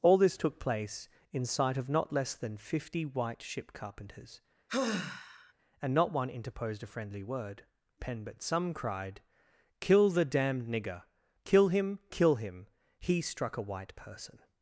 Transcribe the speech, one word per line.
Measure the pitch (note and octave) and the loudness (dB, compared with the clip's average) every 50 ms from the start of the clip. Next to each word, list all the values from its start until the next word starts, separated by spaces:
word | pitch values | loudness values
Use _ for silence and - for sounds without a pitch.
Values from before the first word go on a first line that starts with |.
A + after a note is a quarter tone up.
All | - F3 F#3 | 10 8 8
this | F#3+ G3 F3 - | 10 8 6 4
took | - - D3+ - - | 2 -2 -2 -2 -2
place | - C3+ A#2 G#2+ G#2+ G#2 - - - - _ _ _ _ | -2 -2 -2 -2 -4 -6 -8 -12 -14 -16 _ _ _ _
in | - C3+ B2+ | -4 -4 -2
sight | A#2+ - - C3+ C3 C3 | -2 0 2 2 2 2
of | C3 B2 C3+ | -2 -2 0
not | C#3+ D#3+ - - | 0 0 0 2
less | D3 C#3 C3 - - | -2 -2 -2 -2 -6
than | - - A2 G#2+ | -6 -8 -8 -8
fifty | G#2+ - - - D3+ - - - E3+ D#3+ | -10 -6 -4 -4 -4 -2 -4 -6 -4 -4
white | C#3+ C3 C3 A#2 A#2 A#2 _ | -2 -2 -2 -2 -2 -4 _
ship | - - - A#2+ A2+ - - | -10 -8 -8 -8 -8 -10 -14
carpenters, | - G#2+ G2+ - - G2+ F#2 - - A#2 - - - _ _ _ _ _ _ - B3+ C4 A3+ G#3+ F3+ D3+ C#3+ - - - - - - - - _ _ _ _ _ _ | -12 -12 -12 -10 -12 -14 -14 -14 -16 -18 -18 -20 -20 _ _ _ _ _ _ -2 -2 0 0 -2 -2 -4 -6 -12 -14 -16 -20 -20 -20 -20 -20 _ _ _ _ _ _
and | - C3 C3 | -4 2 4
not | D#3 F3 - | 4 2 2
one | E3+ C#3 B2+ C3 | 2 -2 -2 -2
interposed | B2 B2 A2 B2+ - - B2 A2 G#2+ G2+ | -6 -8 -10 -10 -8 -6 -6 -6 -6 -8
a | A#2 | -10
friendly | G#2 - A#2 G#2+ G2+ G2+ G2+ | -10 -10 -10 -10 -8 -10 -10
word; | G2 G#2+ C3 B2+ A2 G2+ G2+ - - _ _ _ _ _ _ _ | -8 -6 -6 -6 -6 -8 -12 -14 -18 _ _ _ _ _ _ _
pen | - - B2 A2 G#2 | -6 -6 -6 -6 -8
but | A2 - - | -10 -12 -10
some | - - E3 E3+ F3+ F3 D#3+ | -6 -2 -2 -2 -2 -2 -6
cried," | - - A#2 G2 F#2+ F#2+ F#2+ G2 - _ _ _ _ _ _ _ _ _ _ _ _ | -4 -4 -4 -4 -4 -6 -8 -10 -14 _ _ _ _ _ _ _ _ _ _ _ _
Kill | - - F#3 G3+ G#3 G3+ | 4 6 8 8 8 6
the | E3+ F3 E3 | 6 2 2
damned | C3+ C#3+ C#3 C3+ C3+ C3 B2+ A#2 | 2 2 2 2 2 0 -2 -4
nigger! | A#2 A#2 A2+ G2+ G2+ F2+ F2 - _ _ _ _ _ _ _ _ | -2 -4 -2 -2 -4 -8 -10 -14 _ _ _ _ _ _ _ _
Kill | - - G3 G3 | 4 6 6 6
him! | F#3+ F3 G3+ G3 G3 G3+ - _ _ | 6 4 2 0 -2 -4 -8 _ _
kill | - - E3+ D#3+ C#3+ | 0 4 6 6 6
him! | G#2+ A2+ G2 F2+ F#2 G2+ _ _ _ _ _ _ | 4 -2 -10 -10 -12 -18 _ _ _ _ _ _
He | _ - - F3+ F3 | _ -2 0 0 0
struck | D#3 - - - C3+ A2 - | 0 -4 -6 -6 -6 -4 -4
a | - | -6
white | G2+ G2+ G2 F#2+ F#2+ - - | -6 -6 -6 -8 -8 -12 -16
person." | - - - G#2 - - - - - - _ _ _ | -18 -16 -16 -14 -14 -16 -18 -18 -20 -20 _ _ _